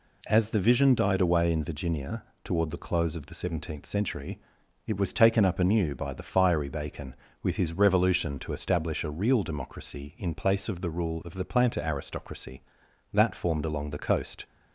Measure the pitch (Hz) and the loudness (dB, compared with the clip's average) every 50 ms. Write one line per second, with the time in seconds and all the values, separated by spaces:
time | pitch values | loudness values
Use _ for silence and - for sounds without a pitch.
0 | _ _ _ _ - - 110 113 107 - - 104 90 110 123 120 139 139 127 113 | _ _ _ _ -2 4 4 4 4 4 0 2 4 4 4 6 6 4 4 4
1 | 101 98 98 95 95 85 87 85 85 85 82 80 76 82 78 - 95 85 82 73 | 4 2 4 2 4 4 4 4 4 4 2 0 0 -2 -4 -4 -2 -2 -2 -2
2 | 67 73 107 113 - _ _ _ _ - 92 82 82 78 - 71 - - 90 85 | -2 -6 -6 -8 -10 _ _ _ _ -2 0 0 0 -2 -4 -8 -6 -2 0 0
3 | 85 82 80 82 71 - - - - 87 82 78 - - 78 73 - - - 101 | 0 0 -2 -4 -8 -8 -8 -6 -4 -4 -4 -4 -6 -6 -8 -8 -8 -4 -2 -2
4 | 104 - - 73 69 80 101 - _ _ _ _ _ _ _ _ _ - 104 87 | -2 -2 -4 -8 -8 -8 -8 -10 _ _ _ _ _ _ _ _ _ -6 -2 0
5 | 98 92 - - 113 113 110 113 101 92 - - 90 92 107 110 90 76 69 64 | 0 -2 4 6 6 6 6 6 4 4 4 2 2 2 4 2 2 0 -2 -4
6 | 71 69 65 - - - - 95 92 92 85 76 73 71 73 76 76 76 - - | -6 -6 -6 -8 -10 -2 2 4 4 4 4 2 -2 -4 -4 -6 -6 -6 -8 -8
7 | 71 65 64 - - _ _ _ - 98 85 - 92 80 82 90 101 98 90 90 | -10 -10 -12 -14 -20 _ _ _ -2 -2 0 0 -2 -2 2 2 4 4 6 4
8 | 90 92 90 - - 78 71 67 - - 76 - - - 92 85 78 82 76 - | 4 4 2 0 -2 -4 -6 -6 -6 -6 -4 -4 0 0 0 0 0 -2 -4 -4
9 | - 78 73 80 98 120 135 113 87 - 76 71 67 - - 80 - - - 71 | -4 -6 -4 -2 0 2 2 2 0 -2 -4 -4 -6 -8 -10 -10 -10 -8 -8 -8
10 | 71 71 _ - 98 87 80 - - 95 98 98 - - 95 87 92 85 78 87 | -10 -10 _ -4 -4 -4 -4 0 0 0 0 2 0 -4 -4 -2 -4 -4 -2 -2
11 | 85 82 82 82 - 85 80 92 90 - - 123 123 120 - - 76 78 76 69 | -2 -2 -2 -4 -6 -8 -6 -6 -6 0 0 2 2 2 0 -2 -2 -2 -4 -4
12 | - - - 71 - - - - - - 65 - _ _ _ _ _ _ _ _ | -4 -6 -10 -10 -8 -8 -10 -8 -8 -10 -12 -14 _ _ _ _ _ _ _ _
13 | _ _ - 104 110 110 - - - 87 80 78 76 78 78 73 73 73 76 76 | _ _ 2 2 2 2 0 -4 -2 0 0 0 0 -2 -2 -2 -4 -4 -6 -6
14 | - - 101 76 65 - - - - _ _ _ _ _ | 0 0 0 0 0 -6 -12 -14 -16 _ _ _ _ _